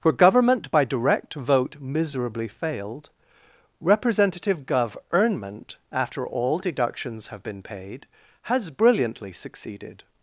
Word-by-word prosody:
Where 160 - +5
government 240 +8 +5
by 150 -2 +5
direct 130 +3 0
vote 135 0 +1
miserably 130 -5 -3
failed, 120 +2 -7 0.7
representative 200 - +2
gov 120 -5 0 0.2
ernment, 170 - 0 0.2
after - - -3
all 125 +5 -1
deductions 125 - -4
have 105 - -13
been 100 -3 -9
paid, 100 +6 -12 0.4
has 235 -8 -1
brilliantly 125 - +2
succeeded. 100 +3 -11
135 Hz, 110 wpm, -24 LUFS, 115-180 Hz, 0.7 s, Where